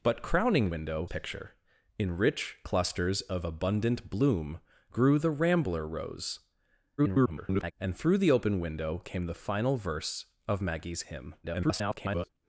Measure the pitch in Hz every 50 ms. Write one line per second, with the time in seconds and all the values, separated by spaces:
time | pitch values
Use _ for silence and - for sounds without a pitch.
0 | _ 120 - - - - - 175 214 247 214 143 107 90 85 78 80 80 78 78
1 | 82 - - 78 - - - - - - _ _ _ _ _ _ _ _ _ -
2 | 107 90 87 85 104 - - - - - - _ _ - - 90 90 - - -
3 | 90 92 95 - - - 95 90 85 85 80 80 90 92 104 107 101 117 120 113
4 | - - 90 101 135 143 113 85 78 73 78 82 _ _ _ _ _ _ - 113
5 | 123 139 147 151 156 165 151 139 165 170 180 175 139 95 85 82 78 78 80 76
6 | - 50 50 - - - - - _ _ _ _ _ _ _ _ _ _ _ -
7 | 147 - - 135 131 - 78 - - - 95 98 90 87 _ _ 98 95 90 -
8 | - 160 190 202 196 165 131 120 - 107 101 92 85 82 78 78 80 78 82 85
9 | - - - 92 87 85 85 - - - 101 104 117 131 139 120 101 90 76 78
10 | - - - - - _ _ _ _ - 101 92 98 87 82 80 - 87 85 -
11 | - - 80 69 65 78 78 _ - - 82 90 90 156 - - 104 101 - -
12 | - 98 101 87 - _ _ _ _